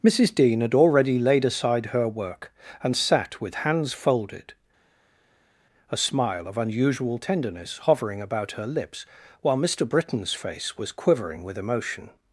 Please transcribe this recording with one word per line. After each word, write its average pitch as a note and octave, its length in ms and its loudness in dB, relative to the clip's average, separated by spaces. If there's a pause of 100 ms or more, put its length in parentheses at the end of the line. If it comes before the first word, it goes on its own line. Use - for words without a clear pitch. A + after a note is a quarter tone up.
Missus A3+ 280 6
Dean A#2 300 4
had A#2 120 0
already C3+ 460 6
laid C3 260 4
aside A#2+ 420 0
her A#2+ 200 0
work G#2+ 440 -8 (320)
and B2+ 140 0
sat - 420 0
with G2+ 220 -8
hands D#3 320 0
folded, - 600 -2 (1400)
a - 80 -4
smile G2 500 -2
of G2 100 -6
unusual A#2+ 640 -2
tenderness A2 600 -6
hovering G#2+ 440 0
about G#2 300 -6
her A2 160 -8
lips, D3 360 -8 (380)
while C3+ 140 2
Mister D3+ 300 0
Britton's A#2 480 -2
face - 440 -10
was - 140 -8
quivering F2 500 0
with F#2 160 -10
emotion. G#2 540 -6 (200)